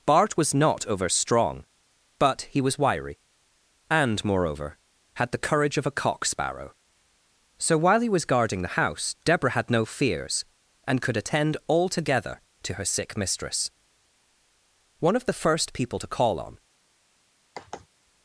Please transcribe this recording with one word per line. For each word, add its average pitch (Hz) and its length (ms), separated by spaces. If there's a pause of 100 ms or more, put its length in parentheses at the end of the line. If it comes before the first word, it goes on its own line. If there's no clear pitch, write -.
Bart 175 300
was 156 180
not 143 340
over 95 220
strong, 90 560 (520)
but 135 320
he 139 120
was 131 180
wiry, 82 400 (720)
and, 135 360
moreover, 80 520 (380)
had - 160
the - 140
courage 147 320
of 143 100
a 139 40
cock - 340
sparrow, 67 460 (840)
so - 200
while 180 220
he 240 100
was 185 160
guarding 113 360
the 87 180
house - 460
Deborah 151 260
had - 180
no 113 160
fears, 85 600 (420)
and 131 140
could 117 160
attend 151 400 (120)
altogether 151 720 (220)
to - 120
her 98 100
sick - 320
mistress. - 540 (1300)
One 180 160
of - 80
the - 140
first 160 340
people 113 260
to 101 100
call 107 320
on 57 200 (1700)